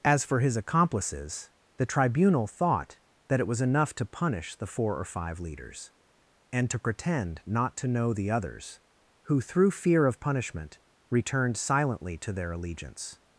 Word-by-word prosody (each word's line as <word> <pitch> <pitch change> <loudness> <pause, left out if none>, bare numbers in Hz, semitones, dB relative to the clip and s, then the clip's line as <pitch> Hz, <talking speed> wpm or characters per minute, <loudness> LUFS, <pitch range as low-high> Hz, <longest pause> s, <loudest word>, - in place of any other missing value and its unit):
As 145 -1 +5
for 130 - +1
his 130 -2 +2
accomplices, 110 - 0 0.3
the 130 - +1
Tribunal 135 - +4
thought 170 - -1 0.3
that 135 -2 +3
it 125 - 0
was 120 +1 -1
enough 140 +3 +3
to - - -3
punish - - -3
the - - -8
four 110 -3 -2
or - - -5
five 85 -1 -7
leaders, 75 -5 -12 0.6
and 125 -1 +1
to 120 -2 -2
pretend 115 - -3
not 115 +6 0
to 130 - -3
know 115 -1 +1
the 100 0 -2
others, 115 -1 -4 0.4
who 140 -4 +2
through 190 +8 +4
fear 165 -4 +4
of 125 -4 +1
punishment 115 - -4 0.3
returned 120 -1 +1
silently 125 - 0
to 110 - -7
their 90 -3 -5
allegiance. 85 -1 -9
120 Hz, 160 wpm, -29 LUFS, 100-140 Hz, 0.6 s, As